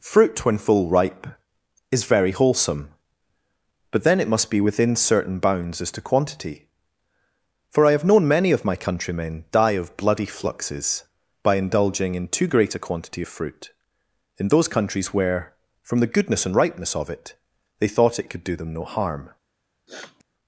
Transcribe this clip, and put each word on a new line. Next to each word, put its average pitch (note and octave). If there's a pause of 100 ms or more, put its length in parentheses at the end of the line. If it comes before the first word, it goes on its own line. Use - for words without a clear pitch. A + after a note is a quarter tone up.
Fruit, -
when G#2+
full G2+
ripe, F2+ (640)
is B2+
very G2
wholesome; F2+ (1000)
but A2
then F3+
it C#3+
must A2
be G#2+
within A2+
certain F#2+
bounds F2+
as F2+
to -
quantity; B2+ (1040)
for D3+
I D3
have D3
known G3
many E3+
of B2
my F#2
countrymen E2+
die A2
of F2+
bloody G#2
fluxes, - (400)
by G2+
indulging F#2+
in F2+
too -
great G#2+
a F#2
quantity E2+
of E2+
fruit, - (680)
in G2+
those D#3
countries G2+
where, F2+ (260)
from -
the A#2
goodness F#3+
and F#2
ripeness A2+
of D2+
it, - (440)
they G#2+
thought A#2
it G2+
could F2+
do F2
them D#2+
no E2
harm. D#2+ (1160)